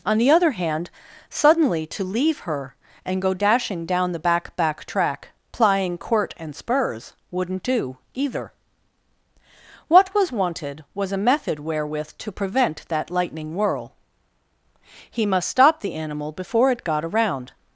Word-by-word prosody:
On 215 +3 +2
the 240 +5 +5
other 335 0 +6
hand, 170 - -3 0.4
suddenly 295 - +4
to 195 +5 -5
leave 250 +12 0
her 140 -4 -6 0.3
and 185 0 -2
go 190 0 +1
dashing 205 -3 +1
down 180 0 0
the 165 - -5
back 170 +1 0
back 160 -3 -1
track, - - -2 0.2
plying 195 -6 +2
quirt 215 +1 0
and 155 -3 -9
spurs, 235 - -2 0.2
wouldn't 185 +1 -3
do, 170 - -2 0.2
either. 275 0 -3 1.4
What 375 +4 +7
was 400 -3 +3
wanted 170 - -3
was 200 -1 -3
a 195 - -1
method 240 - +1
wherewith 150 0 -4
to 215 - -7
prevent 200 -1 -1
that 155 0 -3
lightning 160 -3 -3
whirl. 210 +4 -2 1.2
He 220 -3 0
must 185 -3 +1
stop 300 +5 +6
the 200 - -4
animal 150 -1 -5
before 230 - +2
it 245 - -3
got 155 -1 -1
around. 165 - -1
185 Hz, 150 wpm, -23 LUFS, 160-235 Hz, 1.4 s, What